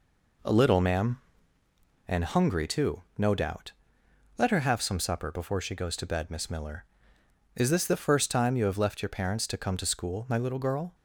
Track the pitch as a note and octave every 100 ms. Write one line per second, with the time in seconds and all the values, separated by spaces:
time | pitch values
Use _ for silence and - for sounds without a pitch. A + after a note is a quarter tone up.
0 | _ _ _ _ - A2 C3+ F#2 F2+ F#2
1 | A2+ B2 _ _ _ _ _ _ _ _
2 | - F2+ E2 F3+ F3+ E2+ D2+ - C#3+ D2
3 | - - G#2 G2 D#2+ - - _ _ _
4 | _ _ _ - A#3 F#3+ C3+ A#2+ - F#2
5 | - E2+ D#2 E2 - G2 - F#2+ F2+ -
6 | F#2 E2+ D2+ D#2+ - E2 D2+ D2+ - _
7 | _ _ _ _ _ - B2 F3 - F3+
8 | - C#3+ - B2+ A#2+ B2+ G2+ G2 G#2 -
9 | G2+ - F#2 A2 - G2 G2 F#2 - -
10 | F2+ F2+ B2 A#2 B2 C3 C3 C#3 F3 _